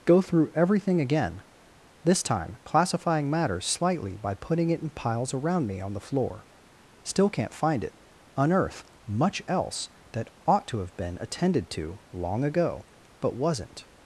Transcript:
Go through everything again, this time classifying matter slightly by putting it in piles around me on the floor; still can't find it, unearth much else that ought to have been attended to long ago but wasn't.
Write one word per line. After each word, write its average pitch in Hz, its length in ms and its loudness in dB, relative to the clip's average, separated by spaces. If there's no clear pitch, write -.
Go 175 160 8
through 160 340 2
everything 180 440 2
again, 127 440 0
this 180 200 4
time 95 400 -2
classifying 156 680 0
matter 143 320 0
slightly 160 560 -2
by 101 160 -4
putting 165 360 0
it 165 120 0
in 156 80 -6
piles 120 440 -4
around 151 340 0
me 95 120 -4
on 98 140 -6
the 104 60 -6
floor; - 460 -4
still 196 260 2
can't - 240 -2
find 151 300 0
it, - 100 -8
unearth 143 480 2
much 117 420 0
else - 420 -4
that 113 160 -6
ought 202 200 4
to 113 120 -4
have 90 180 -8
been 87 240 -4
attended 147 480 0
to 80 300 -8
long 92 320 -2
ago 147 420 -2
but - 160 -2
wasn't. 131 500 -4